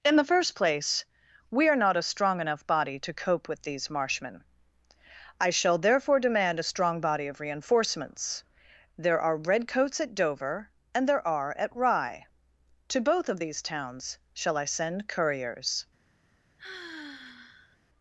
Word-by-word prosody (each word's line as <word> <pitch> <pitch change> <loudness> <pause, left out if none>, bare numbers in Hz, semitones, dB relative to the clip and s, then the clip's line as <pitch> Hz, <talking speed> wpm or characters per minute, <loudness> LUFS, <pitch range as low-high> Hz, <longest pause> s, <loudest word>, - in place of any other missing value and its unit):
In 290 +1 +6
the 295 -1 +7
first 355 +2 +3
place, 150 -1 +1 0.5
we 295 +7 +5
are 300 - +6
not 200 -7 +4
a 170 - +2
strong 190 +1 +1
enough 150 -2 -3
body 150 -5 +1
to 170 +5 -8
cope 175 +1 -1
with 155 - -7
these 135 -4 -5
Marshmen. 140 -3 -4 1.0
I 180 - +3
shall 175 0 +4
therefore 270 - +4
demand 205 -9 +2
a 165 - -2
strong 170 -1 0
body 150 -3 -1
of 140 0 -10
reinforcements. 150 +10 -1 0.5
There 165 -1 +2
are 160 -1 +1
redcoats 235 - +1
at 285 -9 -5
Dover 155 +2 -2 0.2
and 255 +2 +2
there 280 -8 +2
are 145 -3 -1
at 210 +4 -4
Rye. 250 0 +1 0.6
To 260 - 0
both 320 +4 +2
of 190 -7 -3
these 155 -3 -5
towns 130 -4 -7
shall 170 -4 -1
I 145 - 0
send 170 +7 -3
couriers. 135 -6 -1
170 Hz, 145 wpm, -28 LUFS, 150-235 Hz, 1.0 s, the